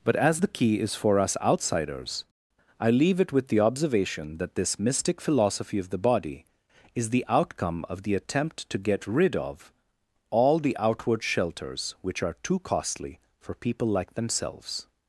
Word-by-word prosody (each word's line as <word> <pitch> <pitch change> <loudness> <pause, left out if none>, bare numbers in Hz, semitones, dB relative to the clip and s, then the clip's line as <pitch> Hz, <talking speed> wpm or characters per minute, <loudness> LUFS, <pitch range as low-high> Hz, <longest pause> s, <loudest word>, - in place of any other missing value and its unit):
But 115 - +3
as 160 +4 +4
the 205 - +3
key 110 -4 +1
is 110 -3 -1
for 100 -2 +3
us 95 -2 +2
outsiders, 65 -2 0 0.5
I 115 +2 +2
leave 160 +11 +5
it 185 -7 +2
with 135 -1 +2
the 110 - +4
observation 105 - +1
that 90 - -6
this 95 0 0
mystic 140 - +1
philosophy 105 -7 +1
of 90 -2 -4
the 100 - -4
body 90 - 0 0.5
is 115 -2 -1
the 125 +1 +1
outcome 85 -1 0
of 95 +1 -8
the 105 -2 0
attempt 145 +10 -3
to - - -2
get 100 0 -1
rid 165 - +3
of 70 0 -6 0.6
all 135 +9 +5
the 145 - 0
outward 110 +1 0
shelters 65 +1 -2
which - - -4
are - - -3
too 185 +1 0
costly 70 - -4 0.2
for - - -10
people 120 -1 -3
like 95 -4 -1
themselves. 115 0 -3
110 Hz, 170 wpm, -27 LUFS, 95-135 Hz, 0.6 s, leave